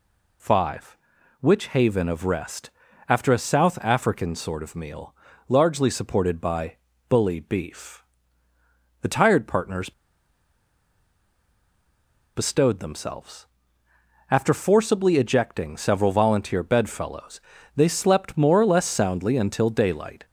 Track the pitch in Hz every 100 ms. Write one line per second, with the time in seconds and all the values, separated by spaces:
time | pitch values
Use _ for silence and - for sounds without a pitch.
0 | _ _ _ _ - 101 80 - - _
1 | _ _ _ _ 135 190 - 135 120 95
2 | 87 82 92 85 76 - - _ _ _
3 | - 123 - 120 - 143 175 - 110 123
4 | 117 95 87 80 - 80 78 87 76 76
5 | - _ _ _ - 131 170 143 131 -
6 | 98 104 90 85 85 82 80 _ _ _
7 | _ 120 101 85 - 101 82 - - -
8 | _ _ _ _ _ _ _ _ _ _
9 | - 131 214 170 - 95 85 92 92 _
10 | _ _ _ _ _ _ _ _ _ _
11 | _ _ _ _ _ _ _ _ _ _
12 | _ _ _ - - - 135 98 78 73
13 | - - - - _ _ _ _ _ _
14 | _ _ _ 135 - 143 - 208 220 202
15 | 190 156 120 127 113 - 73 76 - 98
16 | 101 98 110 107 - 95 82 120 110 -
17 | 76 73 - - _ - - - 165 -
18 | 196 190 - - 147 185 220 175 - -
19 | 98 92 95 135 101 - 113 113 101 78
20 | 78 - -